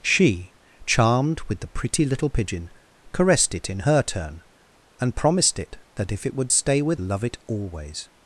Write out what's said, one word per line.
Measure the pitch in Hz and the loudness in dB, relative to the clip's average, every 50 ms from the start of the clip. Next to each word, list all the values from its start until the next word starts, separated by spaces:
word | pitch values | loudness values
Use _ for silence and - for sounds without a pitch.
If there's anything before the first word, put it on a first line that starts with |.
She, | - - - - 190 139 95 87 90 - _ _ _ _ _ _ - | 0 0 4 6 6 4 4 0 -6 -14 _ _ _ _ _ _ -4
charmed | - - - 113 113 120 127 139 156 160 - | 0 2 4 4 4 4 2 2 0 -2 -4
with | - - 104 - | -4 -6 -6 -6
the | - | -6
pretty | - - - - 117 - - 156 | -8 -6 -6 -4 -2 0 0 2
little | 131 135 - 156 143 | 0 0 -2 -2 0
pigeon, | - 123 104 - 95 87 85 85 - - _ _ _ _ _ - | 0 0 0 0 -4 -8 -8 -12 -16 -20 _ _ _ _ _ -8
caressed | - - 180 185 175 - - - - | 0 2 4 4 6 4 4 0 0
it | 87 - - | -6 -6 -6
in | 95 95 | -6 0
her | 90 143 151 143 | 2 4 4 4
turn, | 123 - - 101 82 76 78 82 - _ _ _ _ _ _ _ _ _ _ _ | 2 0 -4 -6 -6 -6 -10 -14 -18 _ _ _ _ _ _ _ _ _ _ _
and | 123 123 - | -4 -4 -2
promised | - - 147 175 190 - - - - | 0 0 2 2 4 2 0 0 -2
it | - _ - - - _ _ | -10 _ -14 -20 -20 _ _
that | - 104 - | -6 -4 -4
if | 107 98 - | -4 -4 -4
it | 98 - | -4 -2
would | 135 131 127 | -2 -2 0
stay | - - - - 139 143 | 0 0 2 2 2 2
with | 147 156 170 156 | 2 0 -2 -2
love | 90 95 101 95 113 | -2 -4 -2 -2 -2
it | 120 - - _ | -4 -6 -8 _
always. | - 117 104 101 92 85 80 76 73 76 - - _ _ _ _ | -6 -4 -4 -4 -6 -8 -10 -12 -12 -12 -14 -14 _ _ _ _